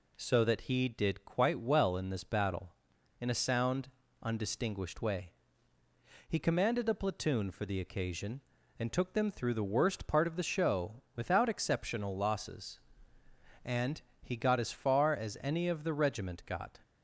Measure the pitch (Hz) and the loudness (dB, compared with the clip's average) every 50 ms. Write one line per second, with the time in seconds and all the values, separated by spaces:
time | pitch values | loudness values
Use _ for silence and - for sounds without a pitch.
0 | _ _ _ - - - 127 120 113 110 113 - - - 127 127 127 127 113 - | _ _ _ -14 0 2 4 4 6 4 2 0 0 -2 0 2 0 0 0 2
1 | 104 98 95 - _ - - - 123 147 170 101 113 120 147 156 120 92 90 92 | 2 2 2 0 _ -8 0 2 2 2 2 -2 0 2 4 4 6 4 2 0
2 | 92 95 95 92 - - - 107 101 95 92 - 92 87 _ _ _ _ _ _ | -2 -2 -4 -6 -4 -2 0 0 2 0 -2 -4 -8 -12 _ _ _ _ _ _
3 | _ _ _ _ 123 123 120 - - - 127 123 127 127 131 135 131 - _ _ | _ _ _ _ -4 -2 -2 -2 0 0 2 2 2 2 0 -2 -6 -8 _ _
4 | _ _ _ _ - 113 113 107 107 - - - 123 113 101 98 92 87 - - | _ _ _ _ -4 -2 -2 -2 -2 -4 -4 -4 -4 -4 -2 -4 -4 -6 -6 -4
5 | 117 110 101 90 90 85 _ _ _ _ _ _ _ _ _ _ _ _ _ _ | -2 -2 -2 -2 -6 -10 _ _ _ _ _ _ _ _ _ _ _ _ _ _
6 | _ _ - - - - - 160 - 175 165 175 190 220 240 247 220 226 214 - | _ _ -20 -20 -8 -4 -4 0 0 2 2 4 2 2 2 0 0 -2 -2 0
7 | - 190 - - - 156 139 113 101 95 - - 107 92 98 95 90 _ - 104 | -2 -4 -4 0 0 0 2 2 0 -2 -4 -6 -4 -2 -2 -4 -4 _ -4 -4
8 | 92 90 87 - - 101 120 139 _ _ _ _ _ _ _ - 117 117 - - | -4 -2 -4 -4 -6 -6 -8 -8 _ _ _ _ _ _ _ -6 -6 -2 0 -2
9 | 185 - _ 214 214 208 - - 127 120 120 110 104 98 101 123 160 190 - - | -2 0 _ -2 -2 -2 -4 -2 -2 0 0 0 -2 0 2 2 2 2 0 -4
10 | - - - 151 165 165 160 170 180 - - - 180 143 104 92 87 98 107 123 | -6 0 2 2 2 2 -2 -4 -4 -2 0 2 2 2 2 2 -2 -4 -8 -16
11 | _ _ _ - 117 - 180 202 247 240 202 - - - 143 - - - - 107 | _ _ _ -8 -2 2 2 2 4 2 -2 -4 0 0 0 -2 -2 -6 -6 -4
12 | 104 101 95 95 101 107 110 104 - - 90 98 - - - - _ _ - - | -4 -4 -2 0 0 0 0 -2 -4 -10 -12 -12 -14 -14 -16 -16 _ _ -20 -20
13 | - - - - _ - - - - - - - - - 123 120 123 131 156 - | -20 -20 -20 -20 _ -20 -20 -20 -20 -20 -20 -14 -8 -4 -2 -2 0 -2 -4 -6
14 | _ _ _ _ - - 123 113 - 131 127 123 117 - - - - 135 131 139 | _ _ _ _ -6 -6 -4 0 4 4 4 4 2 -2 -6 -2 2 4 4 6
15 | 147 156 151 - 110 107 107 - - 139 156 170 175 175 170 151 147 165 156 143 | 4 4 2 0 -2 -6 -6 -4 -4 -2 0 0 0 0 -2 0 -2 -2 0 2
16 | 151 139 - - 98 92 87 - - - 92 87 101 101 _ - _ _ _ _ | 2 2 2 -2 -4 -4 -6 -8 -6 -6 -6 -6 -6 -10 _ -20 _ _ _ _